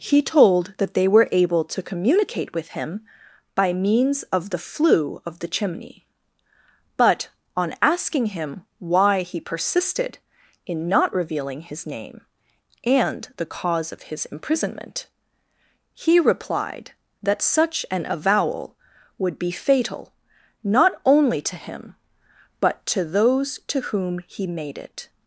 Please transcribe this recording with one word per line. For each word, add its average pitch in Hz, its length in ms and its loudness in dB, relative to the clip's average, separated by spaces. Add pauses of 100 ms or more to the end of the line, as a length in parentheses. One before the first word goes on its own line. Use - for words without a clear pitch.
He 285 200 4
told 196 540 6
that - 180 -2
they 190 120 2
were 220 240 6
able 175 340 2
to - 180 -8
communicate 196 720 0
with 165 140 -6
him 165 360 -8 (480)
by 185 180 2
means 226 520 2 (100)
of 185 160 -2
the 180 80 -4
flue 185 680 0
of 165 120 -12
the 165 80 -8
chimney, - 600 -8 (880)
but 208 320 2 (260)
on 180 280 -4
asking 254 540 -2
him 156 280 -8 (140)
why 190 420 2
he 175 180 -8
persisted - 760 -4 (480)
in 165 220 -4
not 220 260 2
revealing 151 480 -4
his 156 240 -14
name 117 360 -12 (600)
and 202 520 0
the 165 160 -6
cause 165 400 -4
of - 120 -16
his - 240 -10
imprisonment, - 800 -6 (840)
he 339 240 2
replied 151 720 -2 (300)
that - 340 -2
such 320 360 0
an 190 140 -4
avowal 165 720 -2 (400)
would 185 200 -2
be 175 140 -2
fatal - 600 0 (500)
not 262 300 4 (120)
only 269 360 4
to - 160 -6
him - 400 -14 (640)
but - 260 0
to 185 180 0
those 240 640 0
to 262 160 -4
whom 180 380 -2
he - 260 -6
made 160 320 -6
it. - 320 -14 (160)